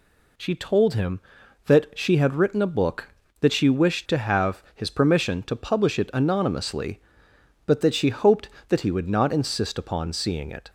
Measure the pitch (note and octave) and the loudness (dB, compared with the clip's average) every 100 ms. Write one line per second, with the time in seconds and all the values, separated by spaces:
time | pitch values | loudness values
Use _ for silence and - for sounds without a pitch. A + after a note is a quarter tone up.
0 | _ _ _ _ - F3 - G3 A3 A2+ | _ _ _ _ -6 -6 0 2 2 0
1 | F2+ F#2 _ - - _ - D3 D3+ - | -2 -4 _ -20 -20 _ 4 4 4 -6
2 | - E3+ C#3+ C#3 G3 G#3 G3+ C#3 F2 - | 0 2 2 2 -2 0 -2 0 -2 -2
3 | - _ _ _ D3 - C#3+ C3 E3+ - | -18 _ _ _ 0 4 2 4 2 0
4 | - D#3 A2 G2 F#2+ F#2 _ - A2 - | -4 -4 0 2 0 -4 _ -10 -8 0
5 | C#3+ E3+ - F2+ - A2+ - A3 F#3 - | 2 2 0 -6 -6 -8 -4 0 0 0
6 | G2 C3 D3 G3 E3 D2 - D2 - - | -4 0 0 0 -2 -4 -6 -6 -8 -10
7 | _ _ _ _ _ _ - D3 D#3+ - | _ _ _ _ _ _ 0 2 2 2
8 | C#3+ - G#3 G#3+ - - _ - G2+ F2+ | -2 4 4 4 -2 -20 _ -2 0 -4
9 | F2 G#2 B2 D#3 C3 - G#2+ - - E2+ | -2 0 0 0 -4 -4 -4 -6 -6 -6
10 | E2 D#2+ G#2+ E2 C#2+ - - | -4 -4 -4 -4 -8 -14 -16